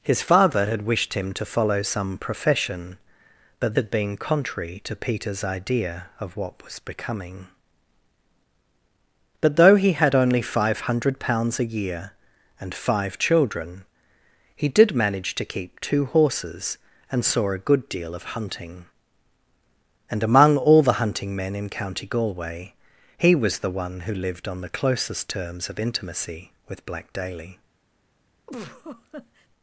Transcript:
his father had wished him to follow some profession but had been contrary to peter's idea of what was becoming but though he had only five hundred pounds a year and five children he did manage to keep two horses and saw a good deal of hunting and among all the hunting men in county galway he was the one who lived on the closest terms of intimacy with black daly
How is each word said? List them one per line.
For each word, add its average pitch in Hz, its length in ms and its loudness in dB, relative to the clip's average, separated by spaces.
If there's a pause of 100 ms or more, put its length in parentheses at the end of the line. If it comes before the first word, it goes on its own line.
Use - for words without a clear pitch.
his 131 180 0
father 170 440 4
had 107 180 -2
wished 110 300 -2
him 95 200 -4
to 104 120 -6
follow 104 380 0
some 95 340 -4
profession 92 800 -4 (600)
but 110 160 -2
had 117 160 0
been 101 260 -2
contrary 95 680 -4
to 110 120 -8
peter's 104 480 -4
idea 92 640 -4 (120)
of 92 160 -8
what 95 280 -8
was - 160 -16
becoming 95 680 -10 (1900)
but 151 160 2
though 175 200 10
he 196 180 4
had 143 220 4
only 127 260 4
five 110 400 0
hundred 123 380 0
pounds 117 400 -2
a 123 60 0
year 98 480 -6 (460)
and 92 140 -8
five 101 460 -2
children 95 640 0 (720)
he 147 120 -2
did 202 280 6
manage 101 400 -2
to 110 100 -4
keep - 340 -10
two 143 260 0
horses 127 760 0 (320)
and 123 120 0
saw 104 280 0
a 95 80 -2
good 135 280 2
deal 85 280 -6
of - 180 -10
hunting 90 520 -8 (1200)
and 110 140 -2
among 139 340 8
all 151 240 8
the 127 180 2
hunting 101 360 -2
men 95 200 -4
in 101 140 -6
county 98 380 -8
galway 90 680 -4 (460)
he 175 140 6
was 117 260 2
the 95 120 -2
one 92 300 -6
who 98 120 -4
lived 92 340 -4
on 92 140 -6
the 90 80 -8
closest - 580 -2
terms 90 420 -8
of - 100 -8
intimacy 90 720 -6 (140)
with - 180 -12
black 85 280 -10
daly 92 460 -8 (2000)